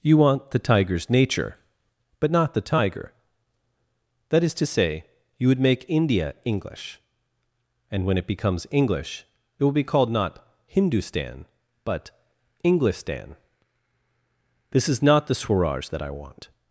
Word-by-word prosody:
You 155 0 +6
want 140 -2 +4
the 125 - +1
tiger's 95 -8 +1
nature, 125 +2 +2 0.6
but 150 - +1
not 165 -3 +2
the 110 - +1
tiger; - - -1 1.2
that 160 +2 +3
is 160 -2 0
to 165 -2 -1
say, 80 - 0 0.3
you 125 - +1
would 130 0 +4
make 130 -1 +3
India 155 -5 +1
English, 105 -7 -7 0.9
and 95 -2 -3
when 95 -1 +1
it 90 - -4
becomes 95 -3 -3
English, 140 -2 -1 0.3
it - - 0
will 140 - +4
be 145 0 +1
called 130 -5 +2
not 105 -6 -3 0.2
Hindustan 95 - -2 0.4
but - - -5 0.5
Englistan. 175 0 0 1.3
This 130 +3 +2
is 130 -6 0
not 150 +1 +5
the 130 - +1
Swaraj 90 - 0
that 80 -1 -7
I 70 - -8
want. 70 -1 -15
130 Hz, 140 wpm, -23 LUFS, 95-150 Hz, 1.3 s, You